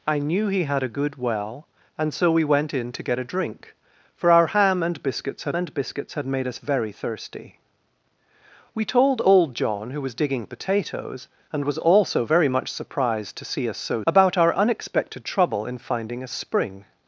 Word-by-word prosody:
I 155 Hz, -1 st, +2 dB
knew 170 Hz, +9 st, 0 dB
he 195 Hz, -2 st, +1 dB
had 140 Hz, -3 st, -1 dB
a -, -, 0 dB
good 140 Hz, +3 st, -3 dB
well, 120 Hz, +2 st, -4 dB, 0.3 s
and 155 Hz, -1 st, -1 dB
so 175 Hz, -2 st, +3 dB
we 165 Hz, 0 st, +4 dB
went 150 Hz, 0 st, +1 dB
in 120 Hz, -3 st, -3 dB
to -, -, -7 dB
get 125 Hz, -, -1 dB
a -, -, -2 dB
drink, 180 Hz, +8 st, -5 dB, 0.4 s
for 175 Hz, -, +4 dB
our 170 Hz, 0 st, +8 dB
ham 195 Hz, -2 st, +3 dB
and 165 Hz, -2 st, -2 dB
biscuits 135 Hz, 0 st, -4 dB
had -, -, -3 dB
and 175 Hz, 0 st, -3 dB
biscuits 140 Hz, 0 st, -5 dB
had 145 Hz, -, -4 dB
made 135 Hz, -1 st, -2 dB
us 125 Hz, -, -5 dB
very 120 Hz, -7 st, -2 dB
thirsty. 110 Hz, +1 st, -8 dB, 1.2 s
We 220 Hz, 0 st, -1 dB
told 255 Hz, +2 st, +3 dB
old 180 Hz, -9 st, +6 dB
John, 105 Hz, +2 st, -2 dB
who 145 Hz, +1 st, -5 dB
was 135 Hz, -3 st, -5 dB
digging 135 Hz, -5 st, -1 dB
potatoes, 190 Hz, -9 st, -4 dB, 0.3 s
and 145 Hz, -2 st, -2 dB
was 145 Hz, +2 st, -2 dB
also 170 Hz, -, +4 dB
very 160 Hz, +2 st, +4 dB
much 130 Hz, 0 st, -1 dB
surprised 115 Hz, -6 st, -3 dB
to -, -, -9 dB
see -, -, -3 dB
us -, -, -6 dB
so 110 Hz, -3 st, -3 dB
about 190 Hz, -1 st, +5 dB
our 170 Hz, 0 st, +5 dB
unexpected 220 Hz, +4 st, -1 dB
trouble 175 Hz, -, +1 dB
in 125 Hz, 0 st, -6 dB
finding 120 Hz, 0 st, -5 dB
a -, -, -8 dB
spring. 100 Hz, -5 st, -3 dB
145 Hz, 195 wpm, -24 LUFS, 125-175 Hz, 1.2 s, our